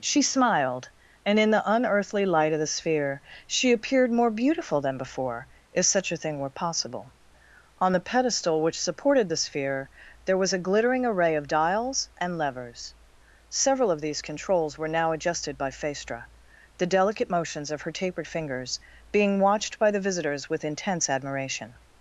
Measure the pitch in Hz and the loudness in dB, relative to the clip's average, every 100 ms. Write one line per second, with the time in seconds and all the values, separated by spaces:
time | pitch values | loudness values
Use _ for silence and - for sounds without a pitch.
0 | - 285 262 269 247 170 131 127 - _ | 0 2 2 4 4 4 2 -2 -10 _
1 | _ _ 202 214 214 208 - 226 240 202 | _ _ 2 4 6 4 4 2 2 0
2 | 196 208 190 160 156 156 151 - 165 156 | 0 0 2 4 4 2 -2 -2 0 0
3 | 143 139 - - - - 254 240 - 269 | 0 -6 -12 -20 -6 0 2 2 2 2
4 | 254 233 233 214 262 339 - 147 135 131 | 4 4 2 2 0 0 -2 0 0 -4
5 | 131 - 127 117 127 - _ - 180 196 | -8 -4 -4 -6 -12 -20 _ 0 2 2
6 | - 170 160 147 139 - 170 165 120 120 | -2 -4 -4 -4 -6 -4 -4 -4 -6 -10
7 | 123 _ - _ - - _ _ 185 180 | -14 _ -20 _ -20 -20 _ _ 2 2
8 | - 247 254 - 175 156 160 - - - | 0 0 0 0 0 2 2 0 -6 0
9 | 277 277 190 156 - 147 139 135 135 - | 2 4 2 -2 -4 -4 -4 -4 -6 -16
10 | - - - 190 190 190 180 208 240 254 | -20 -8 0 2 2 0 2 2 2 2
11 | 247 190 170 151 143 156 165 202 247 269 | 0 2 2 2 0 0 2 0 -2 -6
12 | - - 180 175 147 127 123 117 - - | -8 -6 -6 -2 -4 -4 -14 -14 -16 -18
13 | - - - _ _ - 269 269 233 156 | -20 -20 -20 _ _ -2 0 2 2 2
14 | 151 147 - 151 - 185 156 143 156 160 | -2 -6 -8 -10 0 2 0 -4 -2 0
15 | 165 160 170 165 - 135 135 - 151 143 | 0 0 -2 -4 -8 -6 -6 -4 -6 -6
16 | - 117 - - - - - - 175 190 | -10 -12 -12 -20 -20 -20 -20 -6 2 4
17 | 196 220 - 175 160 156 143 151 170 156 | 2 0 -2 -2 -2 -8 -8 -8 -8 -6
18 | 185 175 151 170 151 127 127 - - - | -6 -6 -8 -8 -6 -6 -6 -10 -12 -20
19 | - 208 202 196 196 214 - - 214 202 | -2 2 4 4 4 4 -2 2 2 2
20 | 196 180 151 143 - 156 151 151 208 175 | -2 -2 -2 -4 -4 -4 -4 -4 -4 -2
21 | - 135 139 139 135 - 113 120 - _ | -2 -2 -2 -6 -6 -8 -12 -18 -20 _